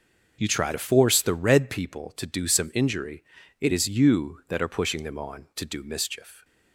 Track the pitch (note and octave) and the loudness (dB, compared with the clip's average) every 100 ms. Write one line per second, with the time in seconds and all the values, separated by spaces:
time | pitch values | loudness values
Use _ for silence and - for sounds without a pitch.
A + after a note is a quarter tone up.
0 | _ _ _ _ G#2+ - D2+ D#2 - B2 | _ _ _ _ -2 0 0 -4 4 6
1 | B2 - - E2+ G2 C#3 C3 - F2 D2+ | 6 4 2 0 4 4 4 -6 -6 -8
2 | D2+ - E2 F#2 E2+ - D#2+ A2+ C3 F#2+ | -12 -10 -8 -6 0 0 0 -2 -2 -2
3 | C#2+ D2+ _ - - _ - F2+ G#2 G2+ | -8 -12 _ -20 -20 _ -2 0 0 4
4 | C#3+ G2+ D2 D#2 _ F2 E2+ - F2 D#2+ | 6 4 0 -12 _ -4 -2 -2 -2 -4
5 | D#2 D2 C#2+ C#2 C#2+ - D#2 D2 C#2+ D2+ | -8 -8 -10 -12 -14 -12 -10 -10 -8 -6
6 | - - - - _ _ _ | -6 -8 -16 -20 _ _ _